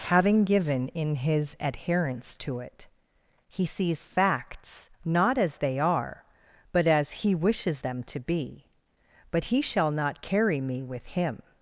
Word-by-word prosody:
Having 200 +4 +6
given 150 -11 +2
in 155 -2 -1
his 150 +2 0
adherence 145 -3 -2
to 130 -4 -5
it, - - -15 0.6
he 185 -2 -1
sees 170 -2 -1
facts 190 +1 -1 0.2
not 175 +10 +4
as 175 -10 +1
they 135 -1 -1
are, 170 +3 0 0.5
but 175 -2 +3
as 150 +3 +3
he 205 -2 +4
wishes 175 -5 0
them 125 -1 -5
to - - -7
be; 155 0 -4 0.7
but 170 -1 0
he 250 +4 +2
shall 160 - +1
not 145 -1 -2
carry 195 -7 +2
me 130 0 -4
with 125 -2 -10
him. 175 -3 -2
160 Hz, 150 wpm, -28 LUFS, 140-185 Hz, 0.7 s, Having